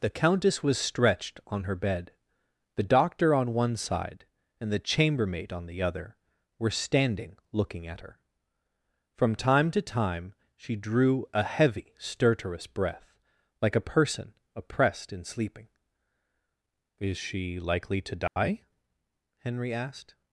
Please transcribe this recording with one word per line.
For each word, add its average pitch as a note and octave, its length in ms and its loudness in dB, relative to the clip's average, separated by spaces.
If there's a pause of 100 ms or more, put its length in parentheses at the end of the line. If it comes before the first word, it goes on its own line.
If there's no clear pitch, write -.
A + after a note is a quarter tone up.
The A2 80 -2
Countess F#3 540 2
was C#3+ 160 2
stretched - 640 0
on G2 200 -4
her G2 100 -2
bed. F2+ 380 -4 (640)
The - 80 0
doctor D3+ 520 4
on B2 180 0
one A#2+ 220 2
side, - 500 -6 (340)
and G#2+ 120 -4
the G#2 80 0
chambermaid G#2 760 0
on F2 140 -10
the F2 160 -4
other, F2 340 -4 (400)
were A2+ 140 0
standing A#2+ 680 0 (140)
looking F#2+ 360 -2
at E2 140 -12
her. - 220 -18 (960)
From A2+ 180 2
time C#3+ 380 2
to G#3 100 0
time, F#2 520 -4 (200)
she - 220 -6
drew B2 560 2
a G#2+ 100 2
heavy A2+ 560 0
stertorous - 720 0
breath, - 500 -4 (420)
like G#2+ 140 2
a A2+ 140 0
person - 460 0 (200)
oppressed - 580 -2
in F2+ 120 -10
sleeping. A2 420 -6 (1300)
'Is G2 180 -2
she F2+ 420 -6
likely F2 420 -2
to - 140 -10
die?' F#2+ 480 -2 (760)
Henry B2 360 -6
asked. C3 400 -10 (180)